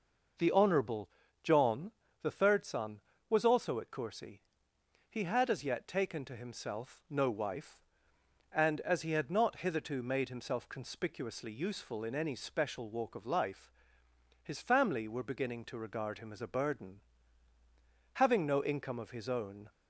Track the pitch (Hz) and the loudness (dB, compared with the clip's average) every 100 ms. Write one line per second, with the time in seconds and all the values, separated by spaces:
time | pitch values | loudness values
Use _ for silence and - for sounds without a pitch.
0 | _ _ _ - 170 190 202 160 123 110 | _ _ _ 2 4 6 6 6 2 -4
1 | 101 _ _ _ - 151 123 113 190 _ | -6 _ _ _ 4 6 6 2 -6 _
2 | _ _ 151 - 196 202 - 131 107 107 | _ _ -4 4 4 4 0 -6 -6 -10
3 | _ _ _ 220 226 240 - 117 - - | _ _ _ 4 6 4 2 -4 -4 -6
4 | 113 - - 101 _ _ _ _ _ _ | -6 -8 -14 -16 _ _ _ _ _ _
5 | _ 226 175 233 254 175 135 120 - 185 | _ -6 0 2 2 0 0 -4 -2 -2
6 | 190 160 131 117 123 113 120 107 123 - | -2 -4 -8 -10 -10 -8 -6 -6 -8 -18
7 | _ 143 135 104 104 95 - - _ _ | _ 2 2 2 -2 -4 -10 -20 _ _
8 | _ _ _ _ _ - 156 151 - 175 | _ _ _ _ _ 2 2 2 -2 -2
9 | 160 156 151 190 233 - 180 156 - 139 | 2 0 2 2 2 2 -2 -2 -2 -4
10 | 120 135 131 123 - 123 - 139 123 - | 0 0 0 -6 -4 -4 -4 -12 -12 -6
11 | 175 - 120 - 117 107 185 196 - 110 | -6 -4 -8 -6 -10 -4 -4 -4 -6 -6
12 | 113 135 160 120 - - 139 - 113 117 | -2 -2 -2 -4 -6 -2 -2 -4 -6 -6
13 | 110 110 104 170 104 95 - _ _ _ | -6 -8 -2 -2 -2 -6 -20 _ _ _
14 | _ _ _ _ - 151 - 254 247 123 | _ _ _ _ -10 -10 2 4 4 0
15 | 107 117 117 127 127 120 110 120 110 113 | -4 -6 -6 -4 -4 -4 -8 -10 -8 -4
16 | 107 107 113 104 120 127 143 139 95 101 | -4 -6 -10 -10 -4 -2 -2 -4 -10 -16
17 | _ _ _ _ _ _ _ _ _ _ | _ _ _ _ _ _ _ _ _ _
18 | _ - 254 226 147 139 - 143 135 120 | _ 2 4 4 2 0 0 -4 -4 -8
19 | 113 120 107 123 101 101 104 _ | -8 -8 -4 -4 -4 -10 -18 _